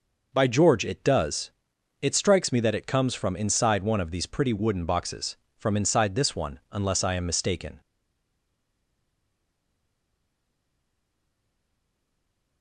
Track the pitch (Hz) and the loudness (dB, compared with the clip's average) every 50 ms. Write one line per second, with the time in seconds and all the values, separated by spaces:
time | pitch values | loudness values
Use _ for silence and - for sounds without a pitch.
0 | _ _ _ _ _ _ _ 127 139 127 110 135 175 170 131 95 - 95 92 _ | _ _ _ _ _ _ _ 2 2 4 4 6 6 6 6 4 0 -6 -6 _
1 | _ 143 135 113 82 73 - - - - _ _ _ _ _ _ _ _ _ _ | _ 2 2 2 2 0 -4 -8 -10 -12 _ _ _ _ _ _ _ _ _ _
2 | - 131 - - - 202 202 190 175 - 131 120 110 113 104 95 - - - 135 | -4 -2 -2 0 4 4 4 4 4 0 0 0 0 0 -2 -2 -4 -2 -2 0
3 | 131 123 - - - 98 92 - 107 101 - - 123 113 107 98 87 107 110 104 | 0 0 -2 -4 -4 -4 -2 -2 -2 -2 0 2 2 2 2 2 0 0 -2 -2
4 | 90 80 87 87 85 - - - 143 127 113 95 107 113 101 92 82 82 87 87 | -2 -4 -6 -8 -8 -6 -4 -2 0 0 0 0 0 -2 0 -2 -2 0 -2 -2
5 | - - - 55 - - - _ _ _ _ _ - 110 101 104 101 - - 120 | -2 -4 -10 -8 -10 -10 -10 _ _ _ _ _ -2 0 0 0 0 0 2 2
6 | 110 101 95 123 143 - - 95 80 73 69 - _ _ - 101 98 95 92 - | 0 2 0 -2 -2 -2 -4 -4 -6 -6 -8 -12 _ _ -6 -4 -2 0 0 0
7 | - 95 92 90 90 87 85 - - 107 90 82 - 76 - - _ _ _ _ | 0 -2 -2 -2 -2 -2 -4 -2 -2 -4 -4 -4 -6 -14 -14 -16 _ _ _ _
8 | _ _ _ _ _ _ _ _ _ _ _ _ _ _ _ _ _ _ _ _ | _ _ _ _ _ _ _ _ _ _ _ _ _ _ _ _ _ _ _ _
9 | _ _ _ _ _ _ _ _ _ _ _ _ _ _ _ _ _ _ _ _ | _ _ _ _ _ _ _ _ _ _ _ _ _ _ _ _ _ _ _ _
10 | _ _ _ _ _ _ _ _ _ _ _ _ _ _ _ _ _ _ _ _ | _ _ _ _ _ _ _ _ _ _ _ _ _ _ _ _ _ _ _ _
11 | _ _ _ _ _ _ _ _ _ _ _ _ _ _ _ _ _ _ _ _ | _ _ _ _ _ _ _ _ _ _ _ _ _ _ _ _ _ _ _ _
12 | _ _ _ _ _ _ _ _ _ _ _ _ | _ _ _ _ _ _ _ _ _ _ _ _